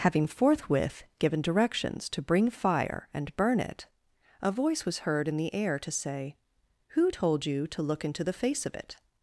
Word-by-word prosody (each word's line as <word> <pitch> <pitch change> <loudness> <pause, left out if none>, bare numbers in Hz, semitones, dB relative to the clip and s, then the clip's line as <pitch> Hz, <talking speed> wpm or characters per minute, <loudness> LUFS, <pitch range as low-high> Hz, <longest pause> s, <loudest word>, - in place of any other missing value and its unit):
Having 155 -4 +4
forthwith 155 - +2 0.2
given 155 -1 +2
directions 210 +9 +1
to 165 - -4
bring 180 - +4
fire 205 -8 0
and 145 +1 -6
burn 225 +6 +3
it, - - -6 0.6
a 195 - +2
voice 305 +9 0
was 180 -1 -3
heard 150 -2 +1
in 155 -1 -1
the 160 +1 -2
air 200 -9 0
to 150 +3 -9
say, 140 -1 -4 0.6
"Who 345 +3 +5
told 160 - +1
you 145 0 -1
to 165 0 -5
look 155 +1 -2
into 150 +3 -2
the 185 +2 -1
face 255 +8 -1
of - - -6
it? - - -11
165 Hz, 190 wpm, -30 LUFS, 150-215 Hz, 0.6 s, Who